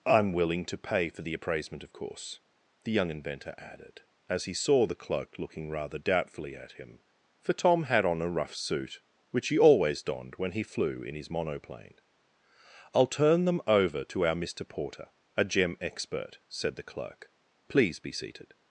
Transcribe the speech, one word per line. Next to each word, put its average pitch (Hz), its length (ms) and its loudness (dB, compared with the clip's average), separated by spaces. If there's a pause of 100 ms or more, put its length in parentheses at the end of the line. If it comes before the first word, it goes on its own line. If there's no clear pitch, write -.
"I'm 104 280 6
willing 85 320 2
to - 120 -8
pay 90 320 0
for - 120 -12
the 80 120 -6
appraisement, 78 500 -4
of - 100 -20
course," - 460 -12 (460)
the 113 60 -2
young 95 200 2
inventor 73 440 -8
added, - 460 -18 (260)
as 92 180 -2
he 92 80 -6
saw 127 340 4
the 85 80 -4
clerk - 420 -6
looking 80 320 -8
rather 76 300 -6
doubtfully 78 560 0
at 64 180 -16
him, 62 280 -18 (380)
for - 140 -2
Tom 170 300 4
had 123 200 4
on 85 180 2
a 85 80 0
rough 78 260 -2
suit, - 460 -4 (280)
which - 200 -2
he 151 100 2
always 98 420 6
donned 64 360 -6
when 92 160 -4
he 107 100 -4
flew 71 400 -2
in 64 100 -10
his 76 160 -10
monoplane. 71 720 -8 (960)
"I'll 127 120 6
turn 165 380 2
them 175 220 0
over 95 380 4
to 90 200 0
our 82 100 2
Mister 85 280 -6
Porter, - 460 -8 (280)
a 101 80 2
gem 92 340 0
expert," - 680 -8
said - 300 -6
the - 120 -14
clerk. - 420 -12 (360)
"Please 104 320 2
be - 120 -10
seated." - 440 -14 (140)